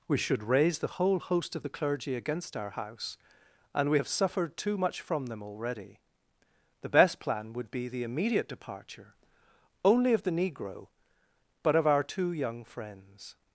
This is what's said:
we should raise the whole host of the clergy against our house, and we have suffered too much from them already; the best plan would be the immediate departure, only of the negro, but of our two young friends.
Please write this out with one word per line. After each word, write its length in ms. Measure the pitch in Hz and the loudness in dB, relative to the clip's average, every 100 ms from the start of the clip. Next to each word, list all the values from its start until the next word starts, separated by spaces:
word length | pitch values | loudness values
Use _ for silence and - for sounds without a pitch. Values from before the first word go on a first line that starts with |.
| - | 2
we 100 | 139 | 0
should 260 | - 127 | 2 -2
raise 360 | 104 131 165 165 | 4 4 4 2
the 80 | 147 | -6
whole 320 | - 185 190 | 0 0 0
host 360 | - 175 - | 2 0 0
of 80 | 160 | -8
the 80 | 143 | -8
clergy 460 | - 143 143 139 | -4 -2 -2 -4
against 400 | 127 107 165 - | -4 -2 -4 -6
our 160 | 123 104 | -8 -6
house, 460 | 110 107 117 - - _ _ _ _ _ | -6 -10 -10 -12 -12 _ _ _ _ _
and 160 | - 143 | -2 2
we 100 | 147 | 2
have 120 | 131 | 2
suffered 480 | - 196 - 165 - | -2 0 0 -4 -4
too 200 | 208 202 | -4 0
much 240 | 180 - | -2 -2
from 260 | - 156 127 | -4 -4 -2
them 160 | 110 | -8
already; 580 | 104 104 117 117 101 101 _ _ _ _ _ _ _ _ | -10 -6 -6 -6 -10 -18 _ _ _ _ _ _ _ _
the 60 | 123 | 4
best 320 | 147 180 - | 8 8 4
plan 320 | - 107 110 | -4 -4 -4
would 180 | 117 113 | -8 -6
be 180 | 127 123 | -6 -4
the 140 | 123 | -4
immediate 460 | 117 127 220 220 - | -4 -2 0 -2 -2
departure, 680 | 127 - 98 - - 104 _ _ _ _ _ _ _ | -10 -10 -12 -14 -18 -20 _ _ _ _ _ _ _
only 280 | 190 247 247 | 4 6 4
of 120 | 220 | 2
the 60 | 185 | 2
negro, 580 | 165 185 135 101 98 101 _ _ _ _ _ _ _ | 0 0 -2 -8 -8 -14 _ _ _ _ _ _ _
but 140 | 156 156 | 2 4
of 100 | 151 | 4
our 160 | 143 | 2
two 300 | 139 - 180 | 0 -4 -2
young 320 | 165 127 117 | -2 -4 -6
friends. 720 | 113 - 107 98 101 98 - - _ | -12 -12 -10 -12 -18 -20 -20 -20 _